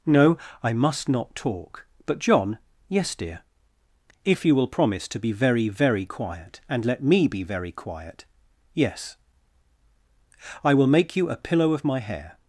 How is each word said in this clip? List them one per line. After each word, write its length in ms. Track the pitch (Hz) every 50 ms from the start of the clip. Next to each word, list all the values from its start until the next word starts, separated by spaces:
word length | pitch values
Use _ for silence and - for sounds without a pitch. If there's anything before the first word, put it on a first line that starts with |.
| _
"No, 320 | 165 147 143 143 156 170 - - - - - -
I 100 | 117 113
must 340 | 113 131 156 147 - -
not 280 | - 131 120 113 _ -
talk. 500 | - - 135 104 90 82 - - - - _ _ _ _
But, 140 | - 147 151
John" 380 | - 240 220 131 95 101 110 - _ _ _ _ _ _
"Yes, 260 | 190 202 175 - -
dear." 260 | - 92 82 82 - _ _ _ _ _ _ _ _ _ _ _ _ _ _ _ _ _
"If 200 | 196 185 - -
you 100 | 165 143
will 120 | 135 131
promise 400 | 120 - - 160 113 98 90 - -
to 100 | - 120
be 120 | - 117
very, 380 | 104 101 131 131 120 117 110 107
very 360 | 98 95 147 135 113 98 95
quiet, 560 | - - - 117 90 82 82 82 - - - _
and 180 | - 135 120 110
let 160 | 123 123 -
me 260 | 143 135 180 202 160
be 160 | - - 98 92
very 280 | 85 101 90 90 87
quiet" 540 | - - - 101 85 80 82 82 - - - _ _ _ _ _ _ _ _ _ _
"Yes." 420 | 160 139 101 - - - - - _ _ _ _ _ _ _ _ _ _ _ _ _ _ _ _ _ _ _ _ _ _ _ _ _ - - - - -
"I 100 | 147 143
will 140 | 135 139
make 280 | 131 147 165 180 - -
you 140 | 185 180 -
a 60 | 117
pillow 380 | - - - 175 165 160 160 156
of 100 | 147 -
my 160 | 147 131 131
hair." 380 | 110 107 101 73 78 80 - _ _